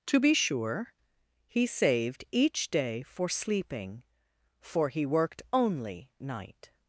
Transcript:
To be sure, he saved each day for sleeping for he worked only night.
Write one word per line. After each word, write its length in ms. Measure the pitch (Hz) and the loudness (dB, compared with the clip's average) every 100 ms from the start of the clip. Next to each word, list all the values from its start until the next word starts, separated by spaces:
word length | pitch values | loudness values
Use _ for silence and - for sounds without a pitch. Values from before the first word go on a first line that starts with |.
| - | 2
To 120 | 277 | 4
be 140 | 240 | 6
sure, 600 | - - 131 110 139 240 _ _ _ _ _ _ | 4 2 0 -2 -4 -6 _ _ _ _ _ _
he 180 | 240 | 0
saved 600 | 247 - 165 120 117 131 - | 0 2 2 4 0 -6 -4
each 380 | 240 294 - - | 2 2 0 -2
day 320 | 160 127 113 | 0 0 -6
for 260 | - - 180 | -10 -4 -4
sleeping 760 | - - 208 - 123 95 110 _ _ _ _ _ _ | -2 -2 -2 -2 -8 -8 -12 _ _ _ _ _ _
for 280 | - 170 147 | -4 0 0
he 160 | 156 | 0
worked 360 | 143 160 160 - - | 0 2 0 -4 -2
only 600 | 262 233 160 110 90 135 _ | 2 2 0 -4 -8 -12 _
night. 500 | 135 117 90 - - _ | -8 -8 -8 -16 -20 _